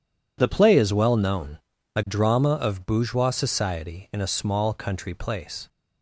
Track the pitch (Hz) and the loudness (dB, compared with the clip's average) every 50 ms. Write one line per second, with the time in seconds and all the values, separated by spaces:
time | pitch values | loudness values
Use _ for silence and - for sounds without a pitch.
0 | _ _ _ _ _ _ _ - 127 120 - - 202 226 202 143 110 95 101 104 | _ _ _ _ _ _ _ 0 0 2 4 4 6 8 8 6 4 4 2 2
1 | 107 120 123 110 98 95 98 92 73 71 78 - _ _ _ _ _ _ _ 113 | 2 2 2 2 2 0 -2 -4 -6 -10 -14 -16 _ _ _ _ _ _ _ -4
2 | 104 101 101 104 107 107 117 123 139 147 147 151 - 110 101 95 92 - 110 113 | -4 -2 0 2 2 4 4 4 2 2 0 0 -2 -4 -4 -4 -4 -2 0 0
3 | 120 113 - 123 123 127 127 - 147 127 - - 110 95 87 82 80 85 82 90 | 0 0 0 0 0 0 0 -2 -4 -4 -2 -2 -2 -2 -4 -6 -6 -10 -12 -14
4 | 98 _ - 104 98 92 - - - 104 101 104 107 110 107 - - 104 98 87 | -14 _ -6 -4 -4 -4 -4 -4 -2 -2 -2 0 0 -2 -4 -4 -4 -6 -6 -4
5 | - 92 85 - - - 113 92 73 - - - - _ _ _ _ _ _ _ | -6 -10 -8 -6 -6 -6 -6 -6 -8 -12 -14 -14 -14 _ _ _ _ _ _ _